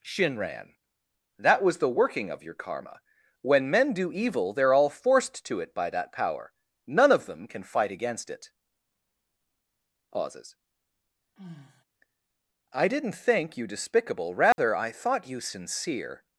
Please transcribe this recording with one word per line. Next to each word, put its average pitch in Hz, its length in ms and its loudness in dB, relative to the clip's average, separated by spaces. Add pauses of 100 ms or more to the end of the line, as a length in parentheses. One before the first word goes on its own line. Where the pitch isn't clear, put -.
Shinran. 104 680 -4 (640)
That 151 260 4
was 180 140 4
the 139 120 2
working 127 400 0
of 73 140 -10
your 80 100 -14
karma. - 460 -10 (420)
When 135 300 2
men 262 220 2
do 180 180 -2
evil, 143 420 -2
they're 131 200 4
all 143 160 6
forced - 560 0
to 110 140 -4
it 82 140 -8
by 87 160 -2
that 87 220 -4
power. 80 400 -4 (340)
None 175 260 4
of 151 140 4
them 87 220 -14
can 98 160 -12
fight 107 280 0
against 110 400 -6
it. - 200 -14 (1600)
(Pauses.) 71 440 -8 (2250)
I 147 160 2
didn't 254 260 -2
think 175 440 0
you 117 80 -6
despicable. 95 680 -4
Rather, 135 400 4
I 113 160 -4
thought 233 360 -4
you 131 120 -10
sincere. 90 840 -8 (120)